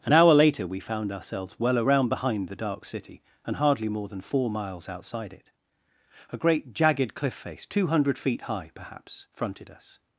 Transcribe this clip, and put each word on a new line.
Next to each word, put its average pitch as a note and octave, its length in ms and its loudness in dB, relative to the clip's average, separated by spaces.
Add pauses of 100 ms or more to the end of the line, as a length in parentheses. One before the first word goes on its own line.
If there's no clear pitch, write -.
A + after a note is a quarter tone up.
An B2 100 4
hour E3 220 10
later D3 320 6
we F#2 140 -6
found G#2+ 320 -6
ourselves F#2+ 460 -8
well B2 200 2
around C3 300 4
behind A2+ 400 -2
the G2+ 80 -10
Dark G#2 280 -8
City - 380 -12 (240)
and - 120 -4
hardly C#3 300 2
more G#2 200 -4
than G2 120 -8
four B2+ 300 -2
miles G2 380 -8
outside F#2+ 440 -10
it. - 200 -20 (800)
A A#2+ 60 -8
great D#3 360 0
jagged C#3+ 400 0
cliff C3 200 -4
face, - 320 -14
two G3 220 0
hundred C#3+ 300 2
feet B2 240 -2
high F2+ 320 -8
perhaps, - 580 -16
fronted - 380 -8
us. - 300 -20 (180)